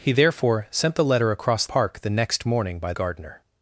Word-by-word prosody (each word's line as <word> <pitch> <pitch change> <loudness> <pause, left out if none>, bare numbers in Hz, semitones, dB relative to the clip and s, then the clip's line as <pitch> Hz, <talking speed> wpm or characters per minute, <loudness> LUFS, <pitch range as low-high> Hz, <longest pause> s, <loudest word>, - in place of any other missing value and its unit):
He 135 - +2
therefore 125 -7 +3
sent 160 0 0
the 165 - +3
letter 120 -5 +3
across 110 +1 0
park 120 -8 -1
the 105 - -5
next 115 +2 0
morning 115 -7 -2
by 85 +1 -6
gardener. 90 -1 -7
115 Hz, 200 wpm, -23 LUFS, 105-130 Hz, -, therefore